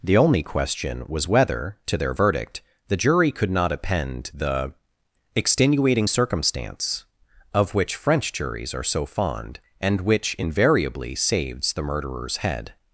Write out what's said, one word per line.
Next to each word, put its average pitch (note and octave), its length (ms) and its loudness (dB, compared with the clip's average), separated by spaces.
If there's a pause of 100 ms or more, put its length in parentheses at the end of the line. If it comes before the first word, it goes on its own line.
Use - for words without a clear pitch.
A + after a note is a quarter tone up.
The F#2 140 4
only B2 260 6
question C#2 640 -4
was D#2 200 -2
whether, F#2+ 580 2
to - 120 -2
their C2+ 160 -2
verdict, E2 500 0 (260)
the G2 100 0
jury D#3+ 340 4
could F#2+ 200 -2
not F2 200 2
append C2+ 600 -2
the' C2+ 400 -2 (640)
extenuating C3 720 2
circumstance' - 960 -2 (480)
of G2+ 200 2
which G2 220 0
French - 380 0
juries A#1+ 420 -6
are C2+ 80 -4
so D2 220 -2
fond, C2 560 -4 (200)
and G2 200 2
which F2+ 340 0
invariably D#2+ 800 0
saves C2+ 580 -2
the D#2 100 -4
murderer's C#2 540 -4
head. C2 380 -4 (180)